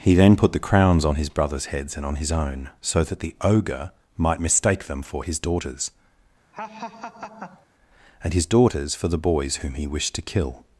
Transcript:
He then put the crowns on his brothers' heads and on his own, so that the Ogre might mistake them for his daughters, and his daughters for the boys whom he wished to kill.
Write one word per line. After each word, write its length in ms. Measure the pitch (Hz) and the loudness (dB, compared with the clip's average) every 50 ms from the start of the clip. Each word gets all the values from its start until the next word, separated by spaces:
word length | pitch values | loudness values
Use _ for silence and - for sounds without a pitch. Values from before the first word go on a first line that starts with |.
He 140 | - 95 90 | 6 6 6
then 200 | 87 95 101 104 | 8 8 8 8
put 160 | 98 - 98 | 8 6 2
the 160 | - 82 - | 2 -2 -2
crowns 380 | - - 98 95 92 87 80 73 | 2 4 6 6 6 6 4 4
on 80 | 76 73 | 2 0
his 160 | 76 76 71 | 0 -4 -4
brothers' 380 | _ - 76 71 71 69 - | _ -2 -2 -2 -4 -8 -8
heads 280 | - - 71 71 71 - | -6 -6 -6 -6 -8 -10
and 80 | - 71 | -8 -6
on 120 | 71 73 | -6 -6
his 160 | 71 78 73 | -4 -4 -2
own, 380 | 82 80 78 69 67 67 67 - _ _ | -2 -2 -2 -4 -6 -8 -12 -14 _ _
so 220 | - - - 90 80 | -10 -2 0 0 0
that 160 | - 92 - | -2 -4 -8
the 160 | - 82 - _ | -8 -12 -10 _
Ogre 500 | - 98 107 110 92 - 65 65 71 - _ _ _ _ _ | 0 2 2 2 0 -2 -8 -8 -10 -14 _ _ _ _ _
might 220 | - 82 82 82 78 | -2 0 0 0 0
mistake 460 | 85 80 - - - 107 98 92 - | 0 0 0 2 2 0 0 0 -4
them 180 | - 71 71 69 | -10 -10 -10 -8
for 200 | - - 71 - | -8 -10 -8 -6
his 140 | 90 80 | -6 -8
daughters, 540 | 78 - 85 85 87 - 71 64 - - - _ _ _ _ _ _ _ _ _ _ _ _ _ - 214 214 214 220 233 220 214 - 233 226 - 226 226 208 - - 185 175 - _ _ _ _ _ _ _ _ _ _ _ _ _ | -4 -4 -2 -2 -2 -4 -6 -8 -8 -10 -10 _ _ _ _ _ _ _ _ _ _ _ _ _ -16 -16 -14 -14 -14 -14 -14 -14 -16 -18 -18 -16 -16 -18 -18 -16 -18 -18 -18 -18 _ _ _ _ _ _ _ _ _ _ _ _ _
and 120 | - 95 82 | -6 -2 0
his 100 | 92 80 | -2 0
daughters 500 | - 110 117 123 113 - 73 71 73 - | 4 4 4 4 4 2 -2 -6 -6 -6
for 140 | - - 85 | -4 -2 -2
the 80 | 87 | -2
boys 400 | 80 80 90 82 73 69 67 - | 0 0 0 0 0 -2 -4 -6
whom 160 | - - 69 | -6 -8 -8
he 140 | 65 73 73 | -6 -6 -8
wished 280 | 71 73 76 - - - | -6 -6 -6 -6 -6 -8
to 60 | - | -8
kill. 420 | - - - 104 78 65 62 - _ _ _ | -10 -4 -4 -4 -4 -4 -8 -14 _ _ _